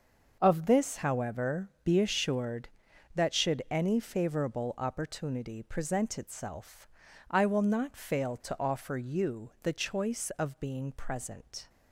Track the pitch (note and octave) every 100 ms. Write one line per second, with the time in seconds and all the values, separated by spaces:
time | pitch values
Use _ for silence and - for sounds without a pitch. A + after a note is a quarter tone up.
0 | _ _ _ - F#3+ E3 D#3+ B3+ C#4 -
1 | D3 B2+ A#2+ A#2 B2 D#3+ G3 _ - F3
2 | G#3 - - B2+ A#2+ A#2+ - - _ -
3 | - E3+ E3 - F3+ D#3 - D#3 F3+ A3+
4 | - F#3+ E3+ D3+ C#3 A#2+ A#2+ - C3 -
5 | D#3 - D3+ B2+ A#2 A2 - - D#3 F#3+
6 | A3 - - - A2 E2+ - - - -
7 | - - - F#3 G3+ G#3 G#3 A3 C#4 -
8 | - C#3+ C3 B2 - - C3+ C3+ - C3+
9 | B2 D#3+ F#3 A2+ A2 _ E3+ D#3+ - G3
10 | G#3 A#3 - - D#3 C#3 C#3 C3 C3+ -
11 | - B2+ - G2+ - - - _ _